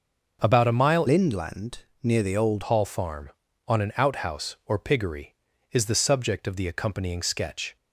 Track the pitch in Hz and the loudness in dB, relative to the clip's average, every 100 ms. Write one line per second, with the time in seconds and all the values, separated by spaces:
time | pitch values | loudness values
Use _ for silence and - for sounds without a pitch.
0 | _ _ _ _ 110 120 120 120 139 170 | _ _ _ _ 4 6 6 4 4 4
1 | 147 165 180 98 80 - 113 - _ _ | 4 4 4 0 -6 -8 -12 -12 _ _
2 | 117 117 98 98 110 104 - 113 101 - | 0 2 2 2 2 0 0 0 0 -4
3 | 87 73 73 _ _ _ - 110 101 - | -6 -8 -14 _ _ _ -2 0 0 0
4 | 139 - 87 73 - - - 104 - 139 | 0 0 -6 -6 -10 -12 -4 -4 0 0
5 | 95 73 71 _ _ _ _ 127 107 107 | 0 -6 -14 _ _ _ _ -2 0 0
6 | - 135 117 95 - 95 87 - 113 95 | 2 0 0 -2 -4 -4 -4 -2 -4 -2
7 | 92 87 - - 82 - - _ _ | -4 -4 -4 -4 -6 -6 -12 _ _